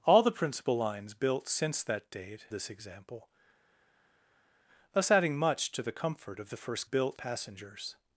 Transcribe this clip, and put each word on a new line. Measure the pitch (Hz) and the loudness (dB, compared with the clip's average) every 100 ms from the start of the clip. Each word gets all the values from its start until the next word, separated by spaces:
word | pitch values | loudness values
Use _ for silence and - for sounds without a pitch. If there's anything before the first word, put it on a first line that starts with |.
All | - 202 | 8 8
the | 226 | 8
principal | - 156 - - 117 | 0 -4 -2 -2 0
lines | 110 104 104 | 0 -4 -10
built | 104 135 131 - | -2 0 0 -4
since | - 160 151 | -2 -2 -2
that | - 104 _ | -4 -4 _
date | 101 92 107 - | -12 -12 -14 -10
this | 104 - | -8 -8
example, | 101 107 95 98 117 - _ _ _ _ _ _ _ _ _ _ _ _ _ _ _ _ | -12 -14 -16 -14 -16 -16 _ _ _ _ _ _ _ _ _ _ _ _ _ _ _ _
thus | 196 185 | 0 6
adding | 202 170 143 | 6 6 2
much | 160 139 - | 2 2 -4
to | - | -4
the | 117 | -6
comfort | - 165 156 - 98 | -4 -4 -4 -10 -12
of | 101 | -10
the | - | -10
first | - 117 | -6 -6
built | - 135 131 | -2 0 0
passengers. | - 127 120 - 95 101 104 - - _ | -4 -8 -8 -10 -14 -16 -12 -14 -14 _